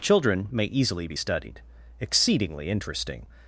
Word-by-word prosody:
Children 105 - +3
may 110 -4 -1
easily 100 -8 -1
be 80 -3 -10
studied, 70 - -4 0.4
exceedingly 75 +1 +3
interesting. 100 -1 -5
100 Hz, 120 wpm, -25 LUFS, 85-120 Hz, 0.4 s, Children